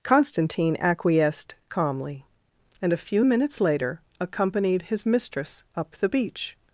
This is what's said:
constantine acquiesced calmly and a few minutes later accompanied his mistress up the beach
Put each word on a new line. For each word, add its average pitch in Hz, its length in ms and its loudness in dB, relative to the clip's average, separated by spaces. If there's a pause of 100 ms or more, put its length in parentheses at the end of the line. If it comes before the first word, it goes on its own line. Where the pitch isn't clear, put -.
constantine 165 760 2
acquiesced 160 760 0 (140)
calmly 143 560 -4 (560)
and 175 100 0
a 170 60 0
few 208 280 0
minutes 262 360 2
later 147 420 0 (180)
accompanied 190 640 0
his - 220 -6
mistress 220 580 -2 (120)
up - 220 -8
the 196 100 0
beach - 500 -4 (160)